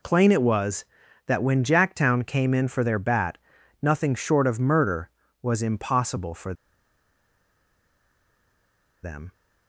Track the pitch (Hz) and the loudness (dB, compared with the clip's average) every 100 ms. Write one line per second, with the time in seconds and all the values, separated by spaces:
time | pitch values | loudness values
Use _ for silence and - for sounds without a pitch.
0 | - 175 202 180 120 107 101 98 - _ | 0 4 4 4 2 2 -2 -6 -14 _
1 | _ _ - 120 127 135 123 160 185 - | _ _ -4 -2 0 0 2 2 2 0
2 | 135 123 120 139 131 131 131 - 117 107 | 0 0 -2 -2 0 0 -2 -2 -2 -2
3 | 104 117 90 - _ _ _ _ 139 156 | 0 0 -2 -8 _ _ _ _ -2 0
4 | 147 135 - 151 131 113 127 160 113 82 | 0 -2 0 2 2 0 2 2 2 -2
5 | 85 _ _ _ 123 117 113 107 - 127 | -8 _ _ _ -4 -2 -2 -4 0 0
6 | 123 110 87 82 95 92 _ _ _ _ | 0 -6 -8 -8 -10 -12 _ _ _ _
7 | _ _ _ _ _ _ _ _ _ _ | _ _ _ _ _ _ _ _ _ _
8 | _ _ _ _ _ _ _ _ _ _ | _ _ _ _ _ _ _ _ _ _
9 | 87 76 87 _ _ _ | -12 -12 -14 _ _ _